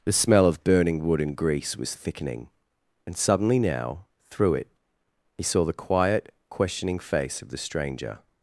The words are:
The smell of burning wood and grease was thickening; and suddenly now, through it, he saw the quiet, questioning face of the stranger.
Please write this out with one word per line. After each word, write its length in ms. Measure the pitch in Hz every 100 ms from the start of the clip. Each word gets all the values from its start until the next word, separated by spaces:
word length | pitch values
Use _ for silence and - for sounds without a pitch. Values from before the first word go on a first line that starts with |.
The 80 | -
smell 360 | - - 104 92
of 160 | 78
burning 420 | 90 92 85 80
wood 160 | 80 80
and 160 | 73 71
grease 400 | 82 73 - -
was 160 | 64
thickening; 560 | - - - 73 58 58 _ _ _ _ _
and 100 | -
suddenly 440 | 87 - 98 107 127
now, 480 | 107 65 60 69 - _ _
through 240 | - 101
it, 160 | 67 - _ _ _ _ _ _
he 80 | -
saw 220 | - 95
the 160 | 80 -
quiet, 500 | - 92 92 107 - _ _
questioning 520 | - 95 - 92 90
face 420 | - 80 67 -
of 80 | -
the 80 | 65
stranger. 600 | - 80 71 64 60 52 _ _